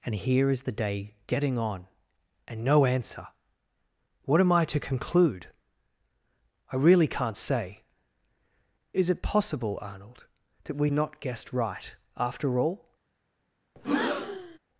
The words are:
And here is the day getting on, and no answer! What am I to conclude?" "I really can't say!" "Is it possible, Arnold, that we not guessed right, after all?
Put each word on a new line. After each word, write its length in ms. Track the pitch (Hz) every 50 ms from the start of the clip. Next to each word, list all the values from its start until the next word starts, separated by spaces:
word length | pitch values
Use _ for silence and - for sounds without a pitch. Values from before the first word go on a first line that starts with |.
| -
And 120 | 123 110
here 340 | 98 - 127 127 127 135 139
is 140 | 135 127 -
the 80 | -
day 440 | 107 - 110 104 101 101 101 104 _ _ _
getting 300 | - 127 139 143 139 127
on, 300 | 120 113 110 101 92 92 _ _ _ _ _ _ _ _ _ _ _ _
and 160 | - 110 110 113
no 220 | 131 147 151 139
answer! 420 | 123 127 131 117 - - - 92 - _ _ _ _ _ _ _ _ _ _ _ _ _ _ _ _ _ _ _
What 180 | - 143 170
am 100 | 190 180
I 140 | 175 170 165
to 140 | - - 147
conclude?" 680 | - - 135 123 - - - 175 180 147 98 90 - - _ _ _ _ _ _ _ _ _ _ _ _ _ _ _ _ _ _ _ _ _ _ _ _
"I 60 | -
really 300 | 131 139 170 185 180 165
can't 300 | - - - 135 117 104
say!" 480 | - - - 143 120 98 92 101 - _ _ _ _ _ _ _ _ _ _ _ _ _ _ _ _ _ _ _ _ _ _ -
"Is 160 | 190 180 170
it 120 | 180 -
possible, 560 | - - - 214 - - - 127 120 107 101 -
Arnold, 460 | 104 101 101 98 98 110 123 - - _ _ _ _ _ _ _ _
that 100 | - 135
we 160 | 143 147 147
not 280 | 143 147 156 143 - _
guessed 340 | - 135 117 - - - 127
right, 420 | 127 117 104 92 - - - - _ _ _ _
after 440 | - 123 120 - - - 135 123 123
all? 300 | 131 160 190 - _ _ _ _ _ _ _ _ _ _ _ _ _ _ _ _ _ _ _ - - - 285 - - - 587 571 - 403 392 381 359 339 330 330 _ _ _